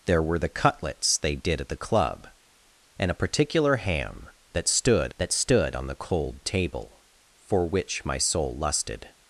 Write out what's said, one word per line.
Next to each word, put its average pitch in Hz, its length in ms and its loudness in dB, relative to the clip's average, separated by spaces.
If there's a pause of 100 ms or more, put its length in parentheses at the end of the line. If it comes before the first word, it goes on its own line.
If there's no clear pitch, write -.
There 82 180 4
were 82 160 0
the 80 100 -2
cutlets - 680 0
they 73 180 -2
did 73 260 -2
at 69 80 -8
the - 80 -6
club, 76 500 0 (720)
and 92 140 0
a 85 40 0
particular 143 640 2
ham 76 520 -4 (220)
that 85 160 -2
stood 80 480 2
that 90 160 -2
stood 76 440 2
on 65 120 -6
the 67 80 -6
cold 69 500 -4
table, 80 580 -4 (320)
for 90 300 0
which 90 400 -2
my 67 120 -2
soul 67 400 0
lusted. 73 520 -4 (200)